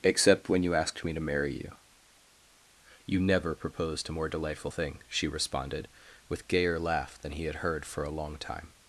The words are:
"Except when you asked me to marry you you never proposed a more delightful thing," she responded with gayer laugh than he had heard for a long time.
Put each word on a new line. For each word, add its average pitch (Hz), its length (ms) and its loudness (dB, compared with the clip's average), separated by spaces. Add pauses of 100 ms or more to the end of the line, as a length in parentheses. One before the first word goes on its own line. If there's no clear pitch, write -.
"Except 95 460 6
when 92 140 4
you 87 100 2
asked 80 300 0
me 82 100 0
to 78 60 -4
marry 71 360 0
you - 200 -10 (1300)
you 98 140 0
never 92 340 4
proposed 80 560 -4
a 87 40 -6
more 80 180 -4
delightful 78 420 -4
thing," 78 400 -4
she - 220 -2
responded 71 580 -4 (400)
with - 220 -6
gayer 87 320 2
laugh 80 360 -2
than 73 140 -8
he 80 140 -6
had 76 180 -4
heard 80 220 -2
for - 180 -6
a 73 80 -2
long 73 260 -6
time. - 360 -10 (160)